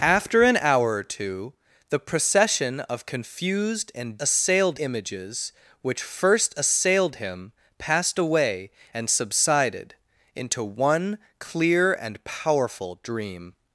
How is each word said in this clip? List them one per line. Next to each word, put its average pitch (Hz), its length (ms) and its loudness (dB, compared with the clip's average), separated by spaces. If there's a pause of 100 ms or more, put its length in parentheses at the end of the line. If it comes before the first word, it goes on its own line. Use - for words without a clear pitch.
After 190 400 4
an 247 160 6
hour 127 360 4
or 101 100 -4
two 98 500 -8 (380)
the 147 80 0
procession 156 800 0
of 120 260 -8
confused 196 880 -4
and 120 260 -10
assailed 185 600 2
images 110 760 -6 (300)
which 131 200 -2
first - 540 2
assailed 185 600 2
him 92 360 -8 (260)
passed 165 400 0
away 139 540 0 (220)
and 117 160 -4
subsided 120 840 0 (400)
into 123 260 -4
one 147 560 0 (220)
clear 175 520 2
and 110 320 -8
powerful 120 800 -2
dream. 95 520 -8 (200)